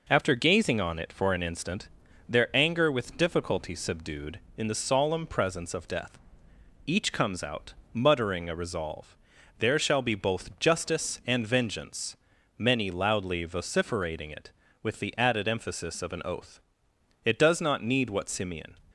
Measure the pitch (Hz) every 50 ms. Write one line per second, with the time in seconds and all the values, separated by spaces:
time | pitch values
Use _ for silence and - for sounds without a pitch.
0 | _ - 135 147 - - 139 117 139 156 190 220 214 - 127 107 92 85 82 82
1 | 82 - - - 98 95 92 87 87 85 85 - - 85 87 107 - - - -
2 | - - - - - - 113 123 117 - - 127 147 165 170 170 165 156 135 123
3 | 117 - - - 170 175 - 160 - - 104 90 - - 87 - - - 87 80
4 | 80 80 76 73 71 76 - - - - - - 110 107 110 - - - 135 131
5 | 143 156 165 165 165 - - - 101 95 92 87 87 - - 90 - - 92 85
6 | - - - - - - - - - - - - - - - - - - 165 208
7 | - - - - 135 107 92 85 - 73 78 - - - - - - _ - 110
8 | 123 147 151 131 113 101 92 87 85 85 82 82 87 87 87 85 78 76 76 -
9 | - - - _ _ _ - - - - _ - 113 113 143 151 - - 151 139
10 | 123 120 110 98 - 98 92 90 - - - - - 156 165 160 - - 165 -
11 | - - - - - - 123 123 113 104 123 127 123 107 - - - - - -
12 | - - - _ _ _ _ _ _ _ _ - 101 120 127 117 104 95 90 87
13 | 95 104 110 107 95 92 90 85 85 82 - 87 - - - 185 190 - - 104
14 | 90 82 80 76 76 76 76 - _ - _ _ _ _ _ _ - 110 - -
15 | 107 101 - - 120 127 117 107 98 110 113 113 - 98 90 - - 82 - -
16 | 90 85 90 87 - - 87 - - - - - _ _ _ _ _ _ _ _
17 | _ _ _ _ _ 117 110 - 151 160 170 - 175 151 135 - - 113 131 135
18 | 131 113 101 98 - - - - 98 90 85 76 - - - - - -